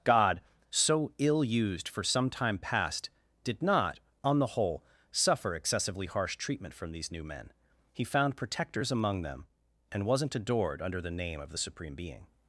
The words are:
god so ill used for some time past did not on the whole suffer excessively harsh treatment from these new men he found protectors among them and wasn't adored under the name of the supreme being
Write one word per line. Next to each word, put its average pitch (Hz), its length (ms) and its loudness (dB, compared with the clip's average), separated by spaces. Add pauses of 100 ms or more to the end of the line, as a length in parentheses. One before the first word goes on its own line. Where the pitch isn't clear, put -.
god 104 380 6 (280)
so 156 480 2
ill 147 260 4
used 110 440 2
for - 160 -4
some 127 260 2
time 113 280 0
past 90 520 -2 (340)
did 117 180 -4
not 160 380 2 (240)
on 143 160 4
the 135 80 4
whole 87 360 0 (280)
suffer 127 420 2
excessively 95 540 -2
harsh 95 300 -2
treatment - 360 -6
from 82 180 -8
these 80 200 -8
new 82 120 -8
men 73 280 -12 (420)
he 127 100 -4
found 139 340 2
protectors - 540 -4
among 104 300 0
them 69 240 -8 (460)
and 101 140 -2
wasn't 135 300 0
adored 104 460 0
under 90 200 -4
the 85 100 -6
name 85 300 -4
of 76 100 -12
the 85 80 -8
supreme 80 380 -8
being 85 320 -12 (200)